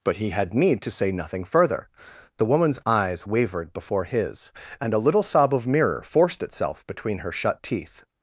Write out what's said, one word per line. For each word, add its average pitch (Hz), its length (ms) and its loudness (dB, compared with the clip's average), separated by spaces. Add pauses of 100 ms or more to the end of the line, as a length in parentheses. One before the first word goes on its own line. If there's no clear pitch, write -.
But 90 140 0
he 104 140 -2
had 92 240 -2
need 143 260 4
to 113 100 -6
say 98 200 0
nothing 90 320 -6
further; 160 440 0 (500)
the 110 80 2
woman's 147 420 2
eyes 98 400 0
wavered 98 500 -2
before 98 300 -4
his 90 480 -4 (300)
and 113 120 -2
a 110 40 2
little 160 260 4
sob 143 300 4
of 117 120 -2
mirror 127 380 0
forced 170 400 2
itself - 420 -6
between 95 340 -6
her 87 120 -6
shut - 320 -2
teeth. - 420 -8 (180)